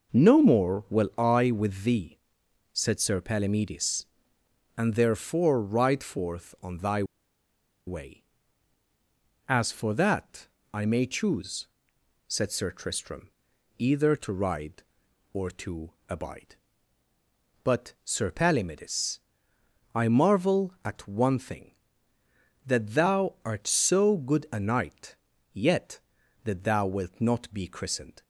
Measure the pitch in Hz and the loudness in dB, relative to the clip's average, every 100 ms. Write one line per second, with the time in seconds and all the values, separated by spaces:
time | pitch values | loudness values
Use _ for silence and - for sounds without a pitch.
0 | _ 113 175 302 269 113 90 98 - 107 | _ 6 8 8 8 6 4 -2 -2 0
1 | 101 - 117 120 123 107 104 95 107 117 | 0 0 0 2 2 0 -2 -2 0 0
2 | 78 _ _ _ _ _ _ - - 104 | -2 _ _ _ _ _ _ -4 -2 -2
3 | - 95 - 107 101 107 107 - - - | 0 -2 -2 -2 0 0 -2 -4 -6 -6
4 | - _ _ _ _ _ _ - 117 110 | -10 _ _ _ _ _ _ -4 -2 2
5 | 117 107 - 165 170 131 98 110 131 139 | 2 2 -2 0 2 2 0 2 2 0
6 | - - 87 85 - - 92 87 101 104 | -4 -6 -6 -8 -14 -14 -10 -6 -2 -2
7 | 101 _ _ _ _ _ _ _ - 87 | -4 _ _ _ _ _ _ _ -10 -10
8 | 69 - _ _ _ _ _ _ _ _ | -10 -20 _ _ _ _ _ _ _ _
9 | _ _ _ _ - 127 110 - 110 107 | _ _ _ _ -2 0 0 -4 -4 0
10 | 202 147 - - - _ _ 104 107 120 | 0 0 -4 -20 -20 _ _ -4 0 0
11 | 127 - 214 113 - - - _ _ _ | 0 -2 -2 -2 -6 -12 -12 _ _ _
12 | _ _ _ - 104 - 92 - - - | _ _ _ -4 -4 -4 -6 -6 -8 -8
13 | - - - _ _ _ _ - 120 143 | -10 -14 -14 _ _ _ _ -4 -2 2
14 | 151 151 - 95 95 80 76 - _ _ | 2 0 -2 -2 -2 -2 -8 -16 _ _
15 | _ _ _ 98 90 - - 82 80 _ | _ _ _ -6 -6 -8 -10 -10 -10 _
16 | _ 85 73 69 _ - _ _ _ _ | _ -8 -8 -12 _ -20 _ _ _ _
17 | _ _ _ _ _ _ - 120 - _ | _ _ _ _ _ _ -2 -2 -4 _
18 | - - 98 - 170 147 90 76 - - | -8 -4 -4 0 2 2 -2 -10 -10 -6
19 | - - _ _ _ _ _ _ _ 117 | -6 -8 _ _ _ _ _ _ _ 0
20 | 117 117 180 202 185 196 185 - 107 - | 4 6 6 4 2 0 -2 -6 -10 -10
21 | - 101 131 131 - 90 - _ _ _ | -10 0 2 0 -4 -14 -14 _ _ _
22 | _ _ _ _ _ _ 127 123 107 123 | _ _ _ _ _ _ -2 0 2 2
23 | 180 196 190 - 113 107 - - - 185 | 2 2 -2 -4 -8 -6 -2 0 2 4
24 | 208 202 127 151 - 110 101 123 80 _ | 4 2 0 -2 -2 -4 -2 -2 -2 _
25 | - - _ _ _ 92 131 170 - - | -20 -20 _ _ _ -2 0 0 -4 -20
26 | _ _ _ _ 107 92 104 107 98 98 | _ _ _ _ -8 -4 -2 0 0 -2
27 | 90 _ 113 117 - 104 87 - 92 - | -6 _ 0 0 -4 -10 -8 -8 -8 -8
28 | 82 - | -10 -20